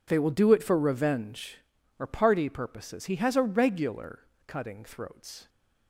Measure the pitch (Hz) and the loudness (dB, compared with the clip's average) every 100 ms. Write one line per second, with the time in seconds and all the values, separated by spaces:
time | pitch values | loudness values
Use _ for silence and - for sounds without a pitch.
0 | - 160 151 147 214 208 - 170 147 127 | 0 0 2 4 6 6 4 2 2 0
1 | 147 131 107 107 - - _ _ _ _ | 0 0 -6 -14 -16 -20 _ _ _ _
2 | 131 - 220 190 143 - 120 107 - - | -10 2 4 4 0 -6 -10 -10 -14 -12
3 | - 185 240 254 247 196 254 180 139 101 | -6 -2 0 0 0 2 2 2 -4 -4
4 | 82 - _ _ - 147 117 101 110 - | -14 -16 _ _ -12 -10 -10 -12 -16 -12
5 | 110 - - - - _ _ _ | -14 -14 -20 -20 -20 _ _ _